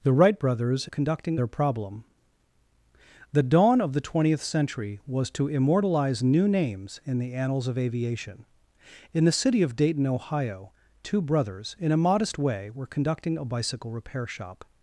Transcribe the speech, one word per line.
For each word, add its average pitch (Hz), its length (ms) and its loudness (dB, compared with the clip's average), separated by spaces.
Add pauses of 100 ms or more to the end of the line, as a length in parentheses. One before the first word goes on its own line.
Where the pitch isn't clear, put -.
The 135 100 4
Wright 190 260 6
Brothers 123 500 -2
conducting 156 540 -2
Their 123 120 0
Problem 113 560 -4 (1300)
The 147 80 4
dawn 190 400 6
of 151 120 -2
the 143 80 0
twentieth 156 420 0
century 113 640 -2
was 131 240 -2
to 139 160 -2
immortalize 147 760 2
new 151 240 4
names 123 560 -2
in 131 140 -4
the 123 160 -4
annals 131 340 -2
of 127 120 -2
aviation. 117 680 -4 (680)
In 160 140 4
the 170 60 8
city 247 320 2
of 127 120 -2
Dayton, 147 300 2
Ohio, 123 680 -4 (300)
two 202 220 -2
brothers 117 560 -2
in 160 120 0
a 156 60 4
modest 190 400 2
way 107 380 -2
were 131 100 -10
conducting 156 540 -2
a 139 60 -6
bicycle 120 440 -6
repair 117 380 -8
shop. 95 380 -14 (180)